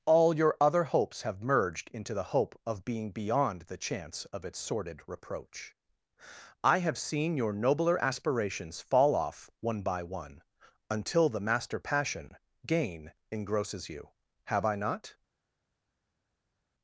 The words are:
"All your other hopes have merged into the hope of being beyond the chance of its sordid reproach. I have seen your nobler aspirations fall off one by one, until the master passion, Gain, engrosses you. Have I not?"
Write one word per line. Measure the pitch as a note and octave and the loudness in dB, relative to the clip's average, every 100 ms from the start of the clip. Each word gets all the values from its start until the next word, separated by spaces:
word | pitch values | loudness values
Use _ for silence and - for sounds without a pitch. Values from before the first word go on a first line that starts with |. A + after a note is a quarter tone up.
"All | - E3 E3 | 6 6 6
your | D#3 D#3 - | 6 4 6
other | D3 E3+ | 4 4
hopes | D#3+ D3+ G#2 - | 2 2 2 -2
have | A#2 G2 | -6 -4
merged | A#2 C3+ F#2 E2 - | 2 4 2 -2 -10
into | A2 G#2 | -10 -4
the | G2+ F2+ | -4 0
hope | B2 G#2+ - | 2 0 -4
of | - G#2 | -6 -6
being | B2 A2+ G#2+ | -4 -4 -4
beyond | G2+ G#2 B2+ B2+ F2+ - | -4 0 2 2 -2 -10
the | F#2 | -8
chance | - A2+ D#2+ - - | -6 -6 -8 -12 -10
of | G2+ | -8
its | F2+ - | -8 -10
sordid | - A2+ E2+ D#2 | -6 -4 -4 -10
reproach. | - F2 - F2+ - - - _ _ _ _ _ - - - _ | -12 -12 -8 -10 -10 -16 -18 _ _ _ _ _ -20 -20 -20 _
I | C3+ F3+ | 2 4
have | F3 C3 | 2 -2
seen | - D3 D#3+ D#3 | -4 -2 0 0
your | A2 | -2
nobler | G2+ A#2+ C#3+ E3+ F3 | 2 2 4 2 2
aspirations | C3+ B2+ D#3 B2 G#2 - F2 - | 0 0 -2 0 -2 -4 -10 -12
fall | - B2+ C#3+ | 2 4 4
off | G2+ D2+ - - _ | 2 -2 -6 -20 _
one | A2+ A2 | -4 -2
by | F#2+ F2+ | -2 -4
one, | F2 F#2 D2 C#2+ _ _ - _ _ | -4 -8 -10 -16 _ _ -20 _ _
until | A2 - E3+ D#3 | -4 0 2 4
the | G#2+ | 2
master | G#2 A#2 - G#2 | 0 0 -2 -8
passion, | - C#3+ C#3 E2+ D2 - _ _ | -2 -2 -2 -8 -12 -20 _ _
Gain, | - E3 A#2 E2 D2+ _ _ | -2 0 0 -6 -14 _ _
engrosses | A2 G2 G#2+ G2+ F#2+ - | -8 -2 -2 -2 -8 -10
you. | D2 - _ _ _ | -12 -14 _ _ _
Have | - G#2 | -2 0
I | G#2+ G2+ | 2 0
not?" | G#2 G3+ - _ _ _ _ _ _ _ _ _ _ _ _ _ _ _ _ _ | -2 -4 -10 _ _ _ _ _ _ _ _ _ _ _ _ _ _ _ _ _